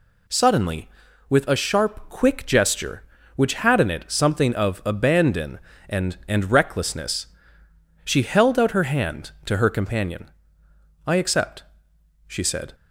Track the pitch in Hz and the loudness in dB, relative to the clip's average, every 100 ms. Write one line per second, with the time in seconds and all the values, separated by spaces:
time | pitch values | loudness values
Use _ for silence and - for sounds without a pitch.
0 | _ _ _ - 247 180 87 80 - - | _ _ _ 2 4 4 0 -2 -10 -20
1 | _ _ - 135 135 135 - 202 214 - | _ _ 0 0 2 -2 2 2 0 -4
2 | - - 254 277 - 123 98 - - - | -18 0 0 0 2 2 4 -2 -8 -12
3 | - _ - - 135 - 226 247 113 80 | -18 _ -14 -2 -2 2 2 4 2 0
4 | - - 151 151 131 110 101 90 - 107 | -6 0 0 2 0 2 -2 -2 -6 0
5 | 127 170 160 87 73 65 - - - 101 | 2 4 2 0 -6 -12 -20 -20 -8 -4
6 | 92 - - 104 95 131 - - 85 87 | -4 -6 -2 -2 2 2 2 -4 -6 -6
7 | 69 - - - _ _ - _ _ _ | -8 -8 -10 -20 _ _ -20 _ _ _
8 | - 143 117 196 247 247 226 196 139 143 | -2 -2 2 4 4 2 0 0 0 -2
9 | 87 - - - - 101 110 - 98 113 | -2 -6 -16 -18 -4 0 2 0 -2 -2
10 | 92 82 - _ _ _ _ _ _ _ | -4 -8 -16 _ _ _ _ _ _ _
11 | - 180 180 - - - - _ _ _ | -2 0 0 -2 -2 -10 -20 _ _ _
12 | _ _ _ - 92 82 80 - _ | _ _ _ -6 -4 -4 -10 -18 _